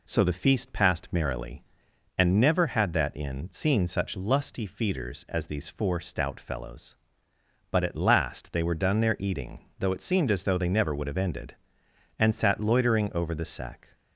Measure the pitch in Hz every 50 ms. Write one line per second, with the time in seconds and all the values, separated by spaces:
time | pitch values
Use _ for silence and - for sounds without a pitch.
0 | _ - - 127 98 87 85 - - 135 135 120 - - - - 101 92 90 -
1 | - - - 87 78 71 64 60 58 57 64 - _ _ _ _ _ _ _ _
2 | _ _ _ - 92 87 92 104 120 147 160 175 170 135 - 120 104 90 82 82
3 | 76 73 - 69 76 69 67 67 76 90 - - - 156 143 107 90 85 - 92
4 | 87 - - 98 92 104 131 143 143 - - - 110 92 - - 113 104 87 65
5 | 60 62 67 - - - 87 82 80 - 76 73 - - - - 113 92 90 85
6 | - - - - 69 69 67 - - - - 58 57 57 58 62 - - - _
7 | _ _ _ _ _ _ _ _ _ _ _ _ _ _ - 92 85 - - 78
8 | 87 104 120 98 67 62 - - - - - 85 82 85 85 80 92 92 101 110
9 | 113 113 110 - 98 98 92 - 62 57 55 - _ _ _ - 101 95 95 -
10 | - - 180 190 156 110 104 92 - 104 92 87 87 87 95 110 101 80 73 71
11 | 71 71 71 90 95 92 - 58 - - - _ _ _ _ _ _ _ _ _
12 | _ _ _ - 110 110 107 - - 101 - - 104 104 117 127 120 120 113 110
13 | 104 101 - 87 85 78 82 76 82 - - - 65 60 - _ - _ _ _
14 | _ _ _